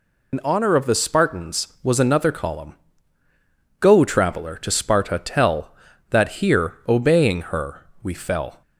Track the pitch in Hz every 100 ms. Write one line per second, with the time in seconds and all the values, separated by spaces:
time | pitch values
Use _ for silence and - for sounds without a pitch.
0 | _ _ _ 131 139 185 220 156 131 110
1 | - 160 160 90 82 - - _ 127 127
2 | 127 147 160 - 85 78 76 - _ _
3 | _ _ _ _ _ _ _ _ 185 208
4 | 139 - 90 82 82 80 - - - 104
5 | 95 87 - - 113 78 - _ - _
6 | _ 113 104 - 196 113 82 - - 120
7 | 127 170 135 87 - 80 69 - _ -
8 | 95 85 - 87 65 - _